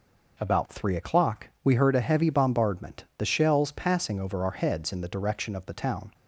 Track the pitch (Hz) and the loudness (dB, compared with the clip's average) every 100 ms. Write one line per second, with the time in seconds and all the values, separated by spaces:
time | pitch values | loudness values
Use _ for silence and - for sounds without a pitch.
0 | _ _ _ _ 95 92 - - 101 90 | _ _ _ _ 0 0 0 -4 -2 -2
1 | - 170 147 - - _ 139 123 135 127 | 2 2 2 -2 -14 _ 2 4 4 4
2 | 113 156 165 147 135 120 110 92 - - | 2 2 2 2 2 2 0 0 -8 -14
3 | - - 143 - 160 147 143 - 180 175 | -20 -6 -4 2 2 4 0 -2 -2 -2
4 | - 98 95 95 95 - - 80 80 92 | -2 -4 -4 -2 -2 -2 -2 -2 -4 -6
5 | 90 101 101 107 - 95 92 - 135 98 | -4 -2 -2 -4 -6 -8 -8 -6 -4 -4
6 | 101 _ | -10 _